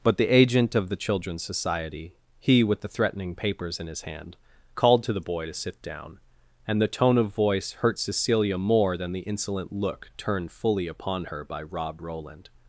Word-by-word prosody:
But - - +4
the - - +3
agent 125 -2 +6
of 105 -6 +1
the - - -2
Children's 90 -5 -3
Society, 80 -1 -4 0.2
he 125 -3 +6
with 105 -2 +1
the 105 - -7
threatening 100 -5 -2
papers 90 -4 -4
in 85 - -8
his 80 -1 -8
hand, - - -12 0.4
called 120 -1 +6
to 115 -1 -2
the 100 - -4
boy 85 -1 -5
to 80 - -9
sit - - -7
down, - - -11 0.5
and 110 0 +1
the 110 - +4
tone 125 +1 +4
of 105 -3 0
voice 105 -3 +1
hurt - - +2
Cecilia 105 -5 +1
more 100 -1 +3
than 90 0 -6
the 95 +2 -7
insolent 100 -2 -4
look 100 -1 -5
turned 95 -6 -4
fully 100 -6 -1
upon 95 +1 -5
her - - -9
by 75 - -9
Rob 80 +1 -7
Roland. 80 -2 -11
95 Hz, 195 wpm, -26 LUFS, 85-110 Hz, 0.5 s, agent